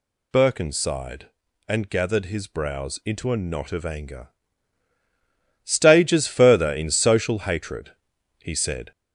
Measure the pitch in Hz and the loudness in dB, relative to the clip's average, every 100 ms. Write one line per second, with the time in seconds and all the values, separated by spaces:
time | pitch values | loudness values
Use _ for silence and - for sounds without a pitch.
0 | _ _ _ 127 131 - 80 - - 69 | _ _ _ 2 2 0 -6 -4 -4 -6
1 | 64 64 - _ _ _ - 110 104 92 | -10 -14 -20 _ _ _ -6 -6 -2 -2
2 | 90 110 92 104 101 - 73 69 69 - | 0 -2 -4 -10 -8 -6 -6 -6 -8 -8
3 | - 107 127 117 87 80 69 87 80 76 | -8 -6 -4 -4 -4 -6 -6 -6 -6 -10
4 | 69 65 60 _ _ _ _ _ _ _ | -12 -16 -18 _ _ _ _ _ _ _
5 | _ _ _ _ _ _ - - 160 165 | _ _ _ _ _ _ -6 4 8 8
6 | 170 165 - - 127 107 76 71 78 - | 6 0 0 6 6 8 2 -2 -2 0
7 | 117 113 - 107 98 85 - 60 - _ | 2 2 0 -6 -4 -6 -6 -12 -14 _
8 | _ _ _ _ - 80 - 65 57 _ | _ _ _ _ -8 -6 -4 -6 -12 _
9 | _ | _